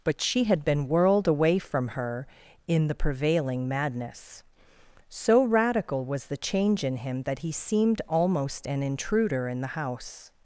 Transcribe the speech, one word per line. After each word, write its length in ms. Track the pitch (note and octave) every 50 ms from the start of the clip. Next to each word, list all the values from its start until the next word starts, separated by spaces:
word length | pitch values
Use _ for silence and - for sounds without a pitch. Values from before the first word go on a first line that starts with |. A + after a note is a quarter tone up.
| _
But 180 | D#3+ C#3+ -
she 240 | - - - B3 B3
had 200 | G#3 G3+ D3+ C#3+
been 220 | D#3 D3 D3 C#3+
whirled 400 | B2+ D#3 E3+ F3+ F#3+ G3 G#3 G3
away 320 | F3 D#3 C#3+ D#3 E3 F3 G3
from 300 | - - - C3+ B2+ A#2
her 380 | - C#3 B2 A#2+ A#2+ B2 C3+ - - - - - - _ _
in 200 | - E3+ D#3+ D#3
the 80 | D3+ C#3+
prevailing 720 | - - D3+ C#3 C3 D3 D3+ E3 E3+ C#3+ C3 B2+ B2+ B2+
madness. 760 | B2+ C3+ C3+ D3 D3 A#2+ B2 A#2+ A#2+ - - - - - - _ _ _ _ - - - - - - - - _ _
So 340 | - - - - A3 B3+ C4+
radical 640 | A#3 A3 A3 A3+ A#3+ A#3 A3 - - C#3+ C3 C3
was 200 | B2+ C#3 C#3 -
the 120 | - C#3+
change 460 | - - - - F#3+ G3 G#3 G#3 F#3+ -
in 140 | C3 C3
him 260 | B2+ A#2 C3+ B2+ C3 C3+
that 160 | - C#3 -
he 120 | - E3
seemed 500 | D3+ - - - G#3+ G#3+ A3 A3+ A3+ - -
almost 580 | - D#3+ D#3+ E3+ F#3 F#3+ D3+ C3+ - - - -
an 160 | C#3 C#3 C#3
intruder 680 | C#3 C#3 C#3 C3+ - - G#3 A3 A3+ G3+ C#3+ C3 B2
in 140 | B2 B2 B2
the 60 | C3+
house. 640 | B2+ - C3 B2 A#2 B2 A#2 - - - - - - _ _ _